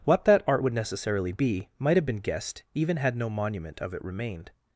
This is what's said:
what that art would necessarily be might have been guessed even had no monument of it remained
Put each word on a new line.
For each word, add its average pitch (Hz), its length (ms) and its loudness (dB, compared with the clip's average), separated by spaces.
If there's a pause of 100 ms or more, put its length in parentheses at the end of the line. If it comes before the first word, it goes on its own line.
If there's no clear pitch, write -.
what 160 220 2
that 208 220 8
art 131 160 4
would 131 120 2
necessarily 101 600 -2
be 98 380 -2 (100)
might 151 180 4
have 170 80 4
been 117 140 -4
guessed - 420 -6 (140)
even 156 220 0
had 131 180 0
no 117 160 -2
monument 104 500 -4
of 92 140 -6
it - 100 -8
remained 95 460 -8 (240)